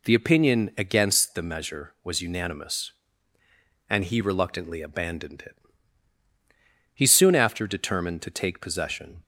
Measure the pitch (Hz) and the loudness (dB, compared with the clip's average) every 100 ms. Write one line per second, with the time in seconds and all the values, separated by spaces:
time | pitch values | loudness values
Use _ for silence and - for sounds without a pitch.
0 | - 117 - 160 151 117 101 - 98 107 | 4 2 6 4 6 4 0 -4 0 2
1 | 101 - - - 85 80 78 78 71 _ | 4 2 0 -4 -6 -8 -8 -12 -14 _
2 | 90 82 87 90 87 73 - - - _ | -8 -6 -6 -4 -6 -6 -8 -8 -10 _
3 | _ _ _ _ _ _ _ _ _ 101 | _ _ _ _ _ _ _ _ _ -2
4 | 92 113 101 95 90 - 85 85 76 85 | 0 -2 0 0 -2 -4 -10 -10 -8 -6
5 | 85 82 73 - - _ _ _ _ _ | -6 -6 -12 -16 -20 _ _ _ _ _
6 | _ _ _ _ _ _ _ _ _ _ | _ _ _ _ _ _ _ _ _ _
7 | 135 - 185 165 113 - 107 98 - 95 | 4 6 6 6 4 2 -6 -6 -4 -2
8 | 87 85 - - 92 - - 85 78 - | -2 -6 -10 -6 -6 -6 -10 -6 -6 -8
9 | 73 85 | -12 -20